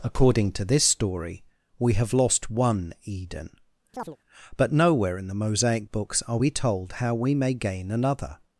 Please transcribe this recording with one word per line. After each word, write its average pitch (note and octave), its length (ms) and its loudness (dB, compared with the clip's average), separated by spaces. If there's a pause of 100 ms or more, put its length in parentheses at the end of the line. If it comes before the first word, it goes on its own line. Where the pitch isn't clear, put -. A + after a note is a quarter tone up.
According A2+ 500 4
to G2+ 120 -4
this C3 180 2
story F2+ 600 -2 (340)
we A#2+ 160 4
have G#2 200 2
lost B2+ 360 2
one G#2+ 440 0 (100)
Eden, F2+ 520 -10 (1040)
but B2 140 2
nowhere D3 440 4
in F#2+ 120 -8
the G2 120 -6
Mosaic A2 520 0
books - 320 -4
are A#2 140 -4
we B2 140 2
told G2 440 -2
how A#2+ 200 -2
we B2 220 0
may C3 180 0
gain F#2+ 380 -6
another. A#2+ 500 -2 (180)